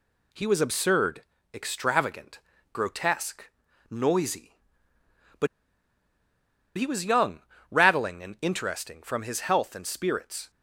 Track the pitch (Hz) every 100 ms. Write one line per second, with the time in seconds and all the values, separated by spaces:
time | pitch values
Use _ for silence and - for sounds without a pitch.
0 | _ _ _ - 214 180 139 - - 185
1 | 95 - _ _ _ 110 - - 127 143
2 | 123 82 73 - _ _ _ - 104 -
3 | 170 - - - - _ _ _ _ 113
4 | 131 180 135 95 - _ _ _ _ _
5 | _ _ _ _ 143 _ _ _ _ _
6 | _ _ _ _ _ _ _ 185 269 233
7 | 180 240 147 82 _ - _ 143 180 165
8 | 107 87 92 104 165 - 104 87 - 80
9 | - 120 110 117 - 185 - 95 90 -
10 | 180 120 - - - _